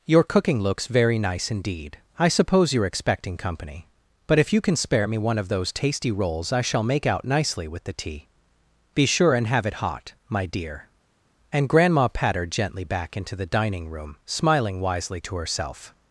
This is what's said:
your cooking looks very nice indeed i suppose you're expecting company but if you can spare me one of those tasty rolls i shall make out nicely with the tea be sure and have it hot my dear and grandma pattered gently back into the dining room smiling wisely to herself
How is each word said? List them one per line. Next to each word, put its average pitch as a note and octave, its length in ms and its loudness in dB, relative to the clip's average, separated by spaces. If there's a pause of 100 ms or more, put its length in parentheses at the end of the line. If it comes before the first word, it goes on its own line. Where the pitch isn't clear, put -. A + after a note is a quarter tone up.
your D#3+ 160 8
cooking F3 360 2
looks G2 280 -2
very A#2 320 4
nice F#2 320 -2
indeed F2+ 460 -6 (200)
i E3+ 100 4
suppose F3 460 4
you're A2 140 2
expecting F#2 500 -4
company E2 500 -8 (380)
but D3+ 140 4
if D3+ 120 2
you G#3+ 80 4
can F3+ 160 2
spare G#2+ 320 0
me A2 120 -2
one A2+ 180 0
of G2+ 100 -4
those F#2 240 -2
tasty C#3 400 -2
rolls E2+ 400 -2
i B2+ 100 0
shall B2 200 0
make B2+ 240 0
out G#2+ 180 0
nicely C3 440 -2
with E2 160 -10
the F#2+ 100 -8
tea D2+ 340 -10 (680)
be D3 100 4
sure D3+ 300 4
and A#2+ 100 2
have A2 220 0
it - 80 -4
hot D#2+ 380 -6 (140)
my G2 200 -2
dear D#2+ 420 -8 (600)
and C#3+ 200 0
grandma D#3+ 380 6
pattered F2+ 420 -2
gently G2 340 -4
back E2+ 320 -4
into G2+ 180 -8
the F#2 120 -6
dining G2 420 -2
room D2+ 280 -12 (100)
smiling B2 520 0
wisely F2+ 420 -2
to - 160 -8
herself - 580 -8 (160)